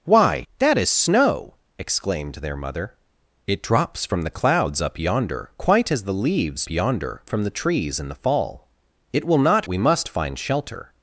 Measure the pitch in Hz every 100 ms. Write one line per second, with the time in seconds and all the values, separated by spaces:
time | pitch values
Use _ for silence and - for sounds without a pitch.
0 | - 220 151 143 - _ 285 208 90 -
1 | - 208 269 69 52 _ _ - - -
2 | 95 82 73 69 76 71 69 76 101 _
3 | _ _ _ _ - 98 - 117 165 -
4 | - 90 80 - 123 170 87 73 78 -
5 | 80 117 101 65 - - - 214 240 135
6 | 98 95 127 190 80 71 - 80 104 113
7 | 67 53 - 107 104 - 165 165 73 67
8 | 71 69 127 139 69 - _ _ _ _
9 | _ - 170 156 143 214 - 92 123 165
10 | - - 73 69 - 139 - 85 82 _